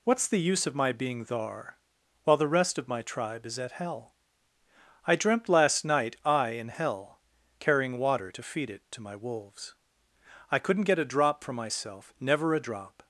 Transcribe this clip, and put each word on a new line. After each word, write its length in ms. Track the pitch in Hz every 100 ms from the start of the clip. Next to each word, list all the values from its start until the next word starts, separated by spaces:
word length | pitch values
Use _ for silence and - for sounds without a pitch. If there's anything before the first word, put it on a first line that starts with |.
What's 240 | - 254 -
the 120 | 208
use 240 | 170 185
of 80 | -
my 200 | 139 135
being 300 | 120 127 120
thar, 540 | 113 120 110 101 - - _ _ _ _
while 140 | - 151
the 100 | 151
rest 320 | 170 180 -
of 80 | 127
my 160 | 120
tribe 420 | 113 - 110 113
is 140 | 113 120
at 140 | 127
hell? 420 | - 175 127 117 _ _ _ _ _ _ _ - _
I 100 | -
dreamt 320 | 170 208 226 226
last 380 | 170 147 -
night 300 | 151 147 117 -
I 240 | 151 147 117
in 200 | 117 117
hell, 520 | - 156 98 101 - _ _ _ _
carrying 400 | - 143 131 123
water 320 | 135 131 92
to 140 | -
feed 280 | - 165 127
it 120 | 101 _
to 80 | -
my 160 | 104 104
wolves; 580 | 120 113 101 - - _ _ _ _ _ - - -
I 80 | 135
couldn't 240 | - 190
get 140 | 196 175
a 80 | 135
drop 360 | 131 147 147
for 120 | -
myself 600 | 123 113 - 113 98 - _
never 340 | 131 147 160
a 60 | 156
drop." 420 | 120 101 98 -